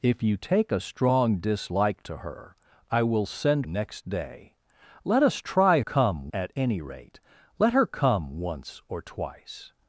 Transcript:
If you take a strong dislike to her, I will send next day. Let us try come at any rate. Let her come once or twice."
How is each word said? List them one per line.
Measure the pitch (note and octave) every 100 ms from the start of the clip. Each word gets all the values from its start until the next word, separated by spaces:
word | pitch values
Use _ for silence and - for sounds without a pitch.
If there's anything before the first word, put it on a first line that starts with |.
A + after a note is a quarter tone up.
If | B2 A#2+
you | A2
take | G2+ - G3 A3
a | F#2+
strong | - - B2+ B2+ A#2+ G2
dislike | G2+ G#2 - F#2 G#2 G2+
to | - D#2+
her, | E2+ - - _ _ _ _
I | A#2
will | A#2 A2
send | G2+ - D3 D3 D#2+
next | F2+ G#2+ - -
day. | F#2 C#2 B1 - _ _ _ - -
Let | - A#3+
us | C#4 -
try | - - F#3+ D#3+
come | A2+ C#3+ A#2 D#2+ C#2
at | G2+ F#2
any | - B2+ G2
rate. | C#2+ C2 B1+ - _ _ _ _
Let | A3+
her | B3 B3+
come | - C3+ G2+ C#2+ D2
once | F2 D2+ - - _
or | F2+
twice." | - - D2+ - - - - _